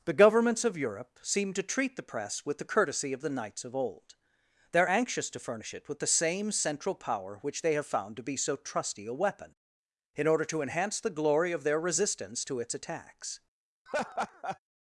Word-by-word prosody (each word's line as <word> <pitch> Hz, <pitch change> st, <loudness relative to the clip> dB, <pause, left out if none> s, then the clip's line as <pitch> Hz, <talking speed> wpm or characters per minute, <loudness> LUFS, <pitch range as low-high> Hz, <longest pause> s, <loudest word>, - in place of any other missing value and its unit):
The 170 Hz, -, 0 dB
Governments 230 Hz, +4 st, +8 dB
of 230 Hz, -7 st, +1 dB
Europe 125 Hz, -3 st, -5 dB
seem 200 Hz, -2 st, +1 dB
to 195 Hz, -, 0 dB
treat 265 Hz, +5 st, -1 dB
the -, -, -7 dB
press 100 Hz, 0 st, -5 dB
with 145 Hz, 0 st, -3 dB
the -, -, -8 dB
courtesy 165 Hz, -10 st, +2 dB
of 130 Hz, -, -6 dB
the 155 Hz, -, -2 dB
knights 110 Hz, -7 st, -5 dB
of 125 Hz, 0 st, -11 dB
old; 135 Hz, -, -5 dB, 0.6 s
they 170 Hz, -, +6 dB
are 180 Hz, +1 st, +6 dB
anxious 230 Hz, +7 st, +2 dB
to -, -, -9 dB
furnish -, -, -7 dB
it -, -, -13 dB
with -, -, -7 dB
the -, -, -3 dB
same 190 Hz, +6 st, +4 dB
central 175 Hz, 0 st, +1 dB
power 100 Hz, -8 st, -5 dB
which 145 Hz, +3 st, -4 dB
they 165 Hz, -2 st, +4 dB
have 150 Hz, -1 st, 0 dB
found 110 Hz, -6 st, -3 dB
to 130 Hz, -, -11 dB
be 135 Hz, +2 st, -5 dB
so 135 Hz, -, +1 dB
trusty 135 Hz, -9 st, -4 dB
a 115 Hz, -, -6 dB
weapon, 195 Hz, +9 st, -2 dB, 0.6 s
in 150 Hz, -, -1 dB
order 160 Hz, 0 st, +4 dB
to 160 Hz, -1 st, -2 dB
enhance 170 Hz, +9 st, -1 dB
the 225 Hz, -, -1 dB
glory 155 Hz, -1 st, +3 dB
of 165 Hz, -4 st, -4 dB
their 150 Hz, +1 st, +3 dB
resistance 180 Hz, -, +1 dB
to 135 Hz, -4 st, -4 dB
its -, -, -3 dB
attacks. -, -, -9 dB
160 Hz, 205 wpm, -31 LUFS, 135-200 Hz, 0.6 s, Governments